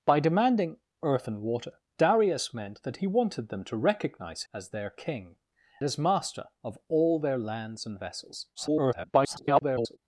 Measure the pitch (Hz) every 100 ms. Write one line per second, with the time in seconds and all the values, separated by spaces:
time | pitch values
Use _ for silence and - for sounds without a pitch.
0 | - 151 156 180 247 233 170 160 _ _
1 | 160 131 - 104 107 117 - _ _ -
2 | 160 220 202 139 - 120 101 104 131 120
3 | 190 220 233 - 113 104 92 110 156 208
4 | - - 87 80 - 104 92 107 101 -
5 | - 135 92 - _ _ _ - 139 139
6 | 160 190 - - - _ 117 113 _ 156
7 | 165 160 147 131 107 113 110 113 113 101
8 | 92 - - - - - - 311 131 123
9 | 90 139 139 - - 170 143 127 117 -